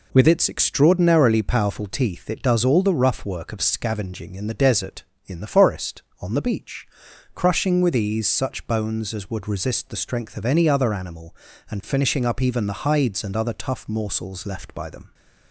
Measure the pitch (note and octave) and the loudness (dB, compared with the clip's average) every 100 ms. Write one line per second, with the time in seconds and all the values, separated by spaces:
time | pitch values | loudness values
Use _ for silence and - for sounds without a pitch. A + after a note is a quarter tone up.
0 | _ C3 C3 E3+ - - - - D3+ F3 | _ 6 6 4 0 -2 -4 4 4 6
1 | E3+ E3 B2+ A2 G2+ A#2+ G#2 - G#2 - | 4 6 6 4 2 2 0 -2 -8 -2
2 | A#2+ E2+ - A2+ C3 A#2 B2+ D#3+ F#3+ D#3 | -2 -2 -8 -2 0 2 4 4 2 2
3 | B2+ A#2 - F2 E2+ G2 - - A2+ G#2+ | 2 0 -6 -6 -8 -4 -4 -2 -4 -4
4 | F#2+ F2+ F2 F#2 G#2 G#2+ C3+ A#2+ F#2 - | -4 -8 -10 -6 -6 2 2 2 -4 -12
5 | _ _ - F2 G2 F#3+ F3 D#2 - - | _ _ -12 -10 0 4 4 2 -10 -12
6 | _ _ F#2 A#2+ B3 F3 - - - - | _ _ -4 -2 -2 -4 -8 -16 -18 -20
7 | - - _ - F3+ - G3 F3+ F3+ C3+ | -20 -20 _ 0 0 2 2 2 2 2
8 | G#2 A2 G#2+ - C3+ - - A2+ A2 A2+ | 0 -2 -2 -2 -4 -6 -2 -2 0 -4
9 | A2 A2 F#2 A2 G#2 G2 C3 A#2 - G2+ | -4 -6 -6 -6 -4 -2 -2 -4 -6 -10
10 | - A#2+ A2 - A2 D#3 E3 C#3 B2 G2+ | -4 -4 -6 -4 0 2 2 2 0 0
11 | F2+ E2 E2 - - - - G#2 - C3+ | -6 -10 -14 -18 -20 -20 -8 -8 -2 0
12 | C#3 C3+ B2 A2+ B2+ A#2+ G#2 G2 D3+ D3+ | 0 0 0 0 0 0 -2 -2 0 2
13 | B2+ G2 G#2 G#2 A2+ A2 - B2+ - A2 | 0 -2 -4 -2 -2 -4 -6 -6 -4 -4
14 | G#2 - G2 F#2 G2+ F#2 - D#2+ D#2+ - | -4 -6 -8 -8 -8 -8 -10 -10 -10 -12
15 | - _ _ _ _ | -18 _ _ _ _